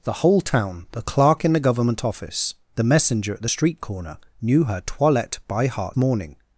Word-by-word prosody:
The - - -4
whole 185 +4 +4
town, 95 - -3
the 115 -2 -8
clerk 150 +6 +3
in 165 - +4
the 160 - +3
Government 120 -4 0
office, - - -4 0.2
the 115 - -1
messenger 115 -6 +2
at 105 - -18
the 115 - -1
street 160 +7 0
corner, 90 -7 -10 0.2
knew 135 +8 +3
her 105 - -4
toilette 140 +4 0
by 120 +6 0
heart 100 -6 -6
morning. 115 - -1
120 Hz, 190 wpm, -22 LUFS, 105-145 Hz, 0.2 s, whole